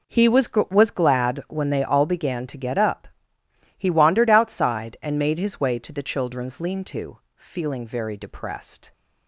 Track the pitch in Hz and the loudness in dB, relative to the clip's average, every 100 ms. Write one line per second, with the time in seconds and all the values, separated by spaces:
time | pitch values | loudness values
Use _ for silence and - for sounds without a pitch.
0 | _ - 233 247 247 220 - 196 220 - | _ 4 6 6 4 0 2 4 4 4
1 | 160 131 123 139 - 151 143 139 135 143 | 2 4 0 -2 -8 -4 -2 0 0 0
2 | 151 180 139 123 127 131 127 151 208 - | 0 0 -2 -4 -8 -8 -4 0 0 -2
3 | - _ _ _ _ _ _ _ 185 160 | -14 _ _ _ _ _ _ _ 0 4
4 | 151 196 226 214 226 - 139 113 113 - | 4 4 6 4 4 0 0 0 -8 -8
5 | 151 147 147 156 202 - 131 120 - 143 | -4 0 0 0 -4 -2 -2 -2 -4 -8
6 | - 147 127 123 127 - 170 190 185 120 | -6 -4 -4 -4 -8 -6 -6 -6 -6 -8
7 | 80 - _ _ - - 151 131 110 120 | -8 -12 _ _ -10 -6 -4 -6 -6 -6
8 | 110 104 101 - 104 - - - - _ | -4 -6 -10 -10 -10 -8 -8 -10 -14 _
9 | _ _ | _ _